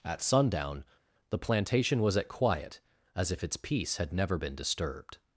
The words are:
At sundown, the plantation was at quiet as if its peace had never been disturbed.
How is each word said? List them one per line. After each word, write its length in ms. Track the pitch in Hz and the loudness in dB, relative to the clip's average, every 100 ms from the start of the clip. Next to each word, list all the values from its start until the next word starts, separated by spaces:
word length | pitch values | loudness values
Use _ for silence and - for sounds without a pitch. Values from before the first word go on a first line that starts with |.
At 180 | 85 82 | -6 -4
sundown, 640 | - 131 139 87 71 71 - _ _ _ _ | 4 4 4 2 -2 -6 -12 _ _ _ _
the 100 | 107 | -4
plantation 600 | - 107 98 123 120 127 | 2 0 2 2 2 2
was 160 | 107 98 | 4 2
at 120 | - | -2
quiet 520 | - 123 78 - - _ _ _ | 0 2 2 -4 -16 _ _ _
as 160 | - 90 | -4 -2
if 120 | 90 | -2
its 140 | 85 - | -4 -6
peace 400 | - 147 - - | -2 -2 -2 -4
had 160 | 82 | -2
never 240 | 90 95 87 | 0 0 0
been 200 | 73 67 | -2 -4
disturbed. 640 | 65 - 78 62 - - _ | -4 -2 -4 -4 -14 -20 _